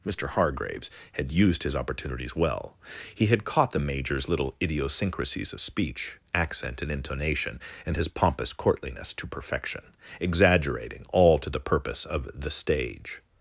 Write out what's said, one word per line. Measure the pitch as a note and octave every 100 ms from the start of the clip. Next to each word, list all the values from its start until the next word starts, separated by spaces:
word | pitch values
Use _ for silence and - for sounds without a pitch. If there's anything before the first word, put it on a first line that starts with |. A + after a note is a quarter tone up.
Mister | G2 - C#2
Hargraves | - E2 B1+ G1+ G1+ - - -
had | - C2+
used | D#2+ G2 E2
his | -
opportunities | C2+ B1+ D2 - B1 B1
well. | D#2+ D#2+ G1+ - _ - - -
He | - G#2+
had | A2+
caught | - D#3+ C3
the | F2+ C#2+
Major's | C2+ C2 C#2 -
little | E2+ C2+ -
idiosyncrasies | D#2 D2 C#2 - G2+ - - - -
of | -
speech, | - - C#2 - - - _
accent, | F2 D#2+ - C2 A#1+
and | D2+
intonation | C#2+ C2 C#2 D#2 D2+ - A#1 - -
and | -
his | D#2 -
pompous | - F#2 C#2+ -
courtliness | - G#2+ - C2+ C2 -
to | - C2+
perfection, | - - - - - - _ - -
exaggerating | F2+ E2+ F#2+ F2+ C#2+ A#1+ A1+ - -
all | - F2 D2
to | -
the | C#2
purpose | - D2+ - -
of | - D#2 B1+ -
the | C#2+
stage. | - - D2 A#1+ G1+ - - _ _